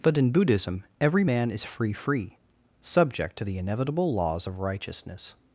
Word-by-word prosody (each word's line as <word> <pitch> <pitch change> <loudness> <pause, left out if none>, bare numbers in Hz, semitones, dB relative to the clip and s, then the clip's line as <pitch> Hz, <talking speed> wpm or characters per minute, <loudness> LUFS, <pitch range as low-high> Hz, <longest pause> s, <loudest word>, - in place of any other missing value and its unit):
But 160 -1 +4
in 130 -3 +5
Buddhism 95 - +3 0.2
every 190 +7 +5
man 120 -8 +2
is 110 -2 -3
free 110 -3 -3
free, 130 -3 -3 0.4
subject 165 -9 +2
to 115 - -5
the 95 -2 -5
inevitable 135 - -1
laws 85 +1 -1
of 95 0 -8
righteousness. 95 +1 -6
115 Hz, 160 wpm, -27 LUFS, 95-145 Hz, 0.4 s, in